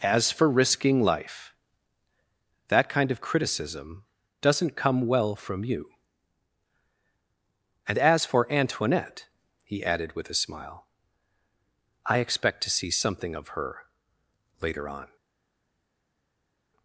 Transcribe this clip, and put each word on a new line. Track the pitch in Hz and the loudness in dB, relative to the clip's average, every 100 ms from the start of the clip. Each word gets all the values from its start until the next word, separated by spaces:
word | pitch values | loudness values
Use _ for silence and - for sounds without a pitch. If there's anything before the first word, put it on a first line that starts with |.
"As | 98 113 117 | 2 2 0
for | - 160 | 2 4
risking | 127 127 - 139 135 | 6 4 4 4 4
life, | 101 78 - - - _ _ _ _ _ _ _ _ _ _ _ _ | 4 2 -4 -16 -20 _ _ _ _ _ _ _ _ _ _ _ _
that | 110 135 | 2 4
kind | 147 135 | 0 0
of | 127 | -2
criticism | - 160 147 - 76 78 73 90 _ _ _ _ | -2 -2 0 -4 -6 -10 -12 -16 _ _ _ _
doesn't | 143 147 170 | 2 2 -2
come | - 139 127 | 0 0 2
well | 120 127 107 | 2 2 0
from | 101 - 95 | -4 -8 -6
you. | 113 92 - _ _ _ _ _ _ _ _ _ _ _ _ _ _ _ _ _ _ _ - | -4 -4 -6 _ _ _ _ _ _ _ _ _ _ _ _ _ _ _ _ _ _ _ -4
And | 107 | 2
as | 147 165 | 4 4
for | - 123 120 | 4 2 2
Antoinette," | 147 131 - 110 175 - - - _ _ _ | 0 0 0 0 0 -2 -16 -20 _ _ _
he | _ 101 | _ -6
added | 92 85 80 | -2 -2 -4
with | - - | -8 -6
a | |
smile, | - - 78 76 85 _ _ _ _ _ _ _ _ _ _ _ _ | -6 -6 -10 -14 -16 _ _ _ _ _ _ _ _ _ _ _ _
"I | - 120 | -2 0
expect | 120 - 113 - | 0 0 -2 -2
to | 90 | -6
see | - 90 | -4 -2
something | - 113 92 90 | -2 -2 -4 -6
of | 78 - | -8 -8
her | - 67 - - _ _ _ _ _ _ _ | -8 -8 -10 -20 _ _ _ _ _ _ _
later | 82 73 71 | -8 -6 -10
on." | 71 69 _ _ _ _ _ _ _ _ _ _ _ _ _ _ _ _ _ | -12 -16 _ _ _ _ _ _ _ _ _ _ _ _ _ _ _ _ _